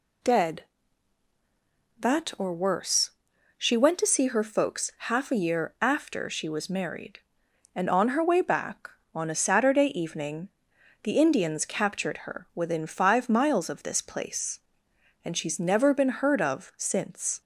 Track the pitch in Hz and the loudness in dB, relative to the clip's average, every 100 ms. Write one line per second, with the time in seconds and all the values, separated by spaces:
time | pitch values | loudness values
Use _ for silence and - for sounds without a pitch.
0 | _ _ - 240 165 156 - _ _ _ | _ _ 2 4 2 -4 -16 _ _ _
1 | _ _ _ _ _ _ _ _ _ _ | _ _ _ _ _ _ _ _ _ _
2 | 233 302 320 - 190 165 190 185 - - | 0 0 -2 -6 -6 -2 -2 -2 0 0
3 | - _ _ _ _ _ - 233 285 359 | 0 _ _ _ _ _ 0 4 4 4
4 | 415 - 254 226 214 - 156 - - _ | 0 2 2 0 0 0 -2 -2 -8 _
5 | - 233 277 240 170 165 156 _ 233 285 | -4 -4 0 0 0 -2 -4 _ 0 0
6 | - - - - 165 156 - 185 170 - | -4 -10 -8 -8 -6 -8 -6 -6 -6 -10
7 | - - _ _ _ _ _ - 180 180 | -14 -20 _ _ _ _ _ -6 0 2
8 | 233 277 330 349 349 151 - - - _ | 2 2 2 2 2 -2 -2 -12 -20 _
9 | _ 160 160 156 - 196 262 277 285 - | _ -8 -4 -2 2 4 4 4 2 0
10 | 165 160 147 156 185 _ _ _ _ _ | -6 -6 -8 -8 -12 _ _ _ _ _
11 | 214 185 320 277 165 156 - - 202 - | -2 4 4 4 2 -2 -6 -2 -2 -2
12 | 156 - - - - - 170 165 156 - | -6 -6 -10 -14 -12 -6 -4 -2 -4 2
13 | 190 240 247 220 294 226 165 143 - - | 4 4 2 2 4 2 -2 -8 -4 -6
14 | - - - - - - _ _ _ _ | -6 -8 -6 -6 -8 -10 _ _ _ _
15 | _ _ - 170 165 - 175 208 277 277 | _ _ -8 -6 -6 -4 2 4 4 4
16 | 262 - 277 269 151 147 - _ - 196 | 0 0 0 2 0 -2 -8 _ -4 -4
17 | 170 - - - | -4 -6 -6 -6